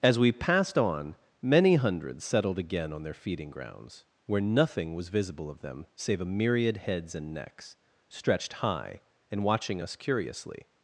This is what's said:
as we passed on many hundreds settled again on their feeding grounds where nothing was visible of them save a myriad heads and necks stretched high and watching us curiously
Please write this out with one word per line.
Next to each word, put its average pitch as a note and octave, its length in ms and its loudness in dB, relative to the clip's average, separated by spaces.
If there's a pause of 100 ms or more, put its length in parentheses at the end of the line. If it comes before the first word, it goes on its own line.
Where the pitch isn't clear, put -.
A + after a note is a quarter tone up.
as B2 140 6
we A#2+ 140 6
passed F3 480 0
on D#2 360 -2 (280)
many E3+ 320 6
hundreds E2+ 500 0
settled G2+ 320 2
again E2+ 340 -4
on D2+ 120 -8
their D#2 100 -6
feeding D#2 380 -6
grounds A#1 540 -14 (200)
where G2+ 160 2
nothing G#2 540 2
was E2+ 140 -6
visible F2+ 380 -2
of C#2+ 140 -12
them C#2 240 -10 (100)
save G2+ 240 -2
a F2+ 60 -4
myriad A2+ 520 0
heads F2 360 -6
and D#2 220 -8
necks - 420 -14 (320)
stretched - 440 0
high C#2 480 -4 (280)
and G2+ 140 -2
watching G#2 360 0
us F2 200 -8
curiously - 680 -6 (160)